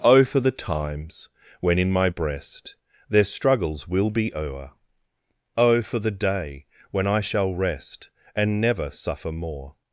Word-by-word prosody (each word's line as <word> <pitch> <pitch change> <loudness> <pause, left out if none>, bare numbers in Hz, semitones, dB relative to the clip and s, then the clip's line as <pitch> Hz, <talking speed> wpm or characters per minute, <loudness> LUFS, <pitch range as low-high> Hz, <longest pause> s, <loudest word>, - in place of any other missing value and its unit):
Oh, 130 +3 +10
for 135 +2 +1
the 130 0 +3
times, 75 - -6 0.3
when 90 -1 +2
in 90 +1 +3
my 95 0 +3
breast 80 -5 -5 0.3
Their 105 -1 +6
struggles 95 - +1
will 95 +4 +1
be 110 +1 -1
o'er! 70 -2 -7 0.8
Oh, 120 0 +6
for 120 - -3
the 110 0 -1
day, 95 -9 -3 0.2
when 95 0 0
I 105 +2 +2
shall 100 -2 0
rest, 95 +1 -4 0.2
And 105 0 +1
never 120 +1 +1
suffer 80 - -5
more!" 75 -4 -8
95 Hz, 150 wpm, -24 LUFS, 75-110 Hz, 0.8 s, Oh